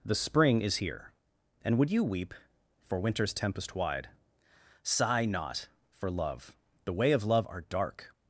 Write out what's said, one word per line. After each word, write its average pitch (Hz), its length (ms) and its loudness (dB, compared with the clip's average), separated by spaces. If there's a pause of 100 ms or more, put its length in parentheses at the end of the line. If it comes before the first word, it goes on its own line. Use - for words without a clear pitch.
the 107 120 2
Spring 135 460 4
is 101 160 -2
here - 360 -6 (520)
And 117 140 2
would 147 120 4
you 220 140 0
weep 95 300 -4 (520)
for 92 140 -4
Winter's 107 340 0
tempest - 420 -6
wide 78 340 -4 (720)
Sigh 117 420 0
not 85 440 -4 (220)
for - 200 -6
love, 78 460 -4 (280)
the 95 80 -4
way 113 200 2
of 113 120 2
love 110 260 2
are 85 120 -10
dark! - 540 -6 (140)